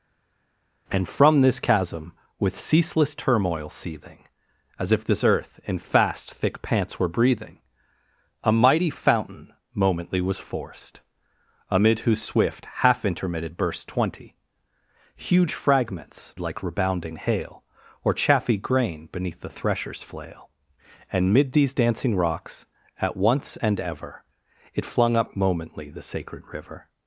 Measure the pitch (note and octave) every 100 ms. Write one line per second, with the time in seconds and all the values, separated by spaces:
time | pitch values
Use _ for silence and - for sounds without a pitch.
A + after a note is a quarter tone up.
0 | _ _ _ _ _ _ _ _ _ F#2+
1 | F#2 - C#3+ D#3 C3 B2 - G#2 F#2 E2
2 | D#2+ _ _ _ G2 - - D#3+ E3 D#3+
3 | D3+ - - A2+ F#2+ D#2+ D2+ - - D#2
4 | - - _ _ _ _ _ - F#2 G#2+
5 | - G2+ A#2 G2 - - - F2+ - B2
6 | G2+ - - - G2+ - - A2 F2+ -
7 | F2+ A#2 B2 B2 E2 - _ _ _ _
8 | _ _ _ _ A#2 A2+ A#2+ D#3+ F3 -
9 | - A2+ - G2 F2 _ _ G#2+ G2 E2+
10 | E2 F#2 F#2 F#2 - E2+ D2 - - -
11 | _ _ _ _ _ _ _ F#2+ G#2+ A2+
12 | A#2+ G#2+ - A#2 F2+ - - - B2+ A#2+
13 | G2+ E2+ F#2 E2+ D#2+ E2+ F2 - - -
14 | G#2 - - _ _ _ _ _ _ _
15 | _ _ - F3+ E3+ - - C3+ A#2 F2+
16 | - - - - E2+ - F2+ E2 F#2+ F2+
17 | E2 D#2+ - G#2 - - _ _ - _
18 | G#2+ F#2 - C#3 - G2+ - C3 A2+ D#2
19 | D#2+ F#2 F2+ - - - G#2+ F#2+ G#2+ G#2
20 | - D#2 - - - _ _ _ _ -
21 | _ F#2+ F#2 A2 C#3 D3 C#3 - A#2+ A#2
22 | B2+ G2 E2+ E2 - - - _ _ _
23 | F#2+ - G2+ C3+ - - A2 G2+ F2+ D2+
24 | D2 - _ _ _ _ _ - - -
25 | A#2+ A#2 A2+ G2 F#2+ E2+ D#2 - D2 D#2
26 | - E2 D#2 D#2 - D#2 - - _ _